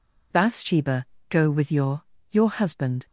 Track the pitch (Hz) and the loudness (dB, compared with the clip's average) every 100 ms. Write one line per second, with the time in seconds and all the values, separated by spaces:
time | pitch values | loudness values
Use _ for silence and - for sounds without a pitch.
0 | _ _ _ 175 214 - - 170 143 131 | _ _ _ 2 2 -2 0 0 0 -4
1 | - - - 165 156 147 143 147 135 143 | -6 -18 -4 0 2 0 0 0 0 -4
2 | _ - _ 214 220 - 196 - 131 127 | _ -20 _ 0 0 0 -4 -2 -4 -4
3 | - | -6